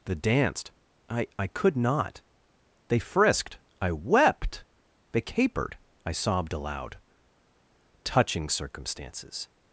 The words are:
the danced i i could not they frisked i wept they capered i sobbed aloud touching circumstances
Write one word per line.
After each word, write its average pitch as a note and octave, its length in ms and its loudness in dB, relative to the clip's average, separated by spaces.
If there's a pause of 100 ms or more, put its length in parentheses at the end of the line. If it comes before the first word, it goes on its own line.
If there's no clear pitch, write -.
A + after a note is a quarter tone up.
the F#2+ 100 -2
danced A2 560 0 (380)
i A#2 180 -2 (100)
i G2 100 -2
could F3 300 2
not B2 440 0 (680)
they A#2+ 120 2
frisked - 600 2 (220)
i F2+ 100 0
wept C#3 760 2 (480)
they A#2 80 4
capered - 560 -2 (280)
i E2+ 80 -4
sobbed F2+ 400 0
aloud C#2+ 460 -8 (1040)
touching E2+ 440 0
circumstances - 1000 -10 (240)